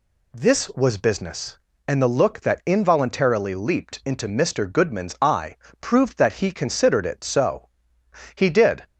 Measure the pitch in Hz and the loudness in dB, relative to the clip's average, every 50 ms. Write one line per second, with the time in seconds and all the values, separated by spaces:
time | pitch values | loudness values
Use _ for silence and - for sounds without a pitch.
0 | _ _ _ _ _ _ - 117 135 220 277 - - - - - 131 131 110 95 | _ _ _ _ _ _ -14 0 2 2 4 2 0 -8 -2 0 0 0 0 2
1 | - 117 101 - 92 85 - - - - - _ _ _ _ _ _ - 143 139 | 0 0 0 0 -6 -12 -10 -12 -12 -14 -16 _ _ _ _ _ _ -2 0 2
2 | 131 120 120 127 180 214 - - - 123 104 - _ 165 185 214 208 180 170 147 | 2 2 4 2 2 2 0 -2 -2 -2 -2 -2 _ 0 0 2 2 2 2 2
3 | 135 120 - - 143 123 117 104 98 101 95 92 101 160 180 95 87 _ - - | 2 -2 -2 0 0 2 2 0 -2 -4 -6 -4 -2 -2 -2 -2 -4 _ -18 -10
4 | _ 139 135 - - 101 101 120 165 170 - - 104 92 - 151 175 160 117 95 | _ -6 -6 -6 -6 -6 -2 -2 -2 -2 -2 -4 -6 0 0 0 0 0 -2 -8
5 | 90 90 - _ 135 151 135 92 78 76 - _ _ - - _ - - 233 254 | -8 -10 -4 _ 0 0 0 -2 -4 -10 -16 _ _ -20 -20 _ -4 0 2 2
6 | 269 220 - - 135 113 - - 190 190 - - 147 120 - - - 165 - 107 | 2 0 0 0 0 0 2 -2 -4 -4 -4 -4 -6 -6 -2 0 2 2 2 2
7 | 87 85 - _ - - - 143 131 95 - - _ _ _ _ _ _ _ _ | -2 -2 -8 _ -10 -2 0 0 0 0 -4 -6 _ _ _ _ _ _ _ _
8 | _ _ _ - - - _ - 190 185 151 208 233 143 82 67 - _ _ | _ _ _ -20 -20 -20 _ 0 0 4 4 4 4 4 2 -2 -10 _ _